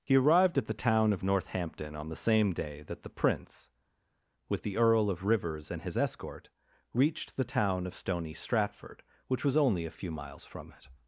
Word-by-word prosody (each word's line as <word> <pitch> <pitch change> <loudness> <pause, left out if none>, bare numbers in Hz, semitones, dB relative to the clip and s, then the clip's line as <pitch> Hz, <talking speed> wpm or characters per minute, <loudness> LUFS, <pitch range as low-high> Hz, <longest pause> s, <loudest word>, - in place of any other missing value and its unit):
He 135 - +3
arrived 165 +7 +6
at - - +2
the 110 - -3
town 110 -1 +3
of 95 - -5
Northampton 90 -5 -2
on 75 +1 -6
the 80 - -5
same 110 -2 +3
day 75 -2 -5
that - - -9
the - - -9
prince, - - -2 0.8
with - - -2
the 100 - -4
Earl 115 -3 +4
of 95 0 -4
Rivers 85 -8 0
and 85 -2 -5
his 90 -2 -4
escort, - - -3 0.5
reached 140 +6 +1
the 130 - +1
town 95 -5 0
of 90 - -6
Stony 85 -4 -3
Stratford, - - -2 0.3
which 130 +2 -1
was 140 +1 +3
only 115 - +3
a 80 - -5
few 85 +1 -7
miles 70 -2 -8
from - - -11
it. - - -21
100 Hz, 195 wpm, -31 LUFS, 85-115 Hz, 0.8 s, arrived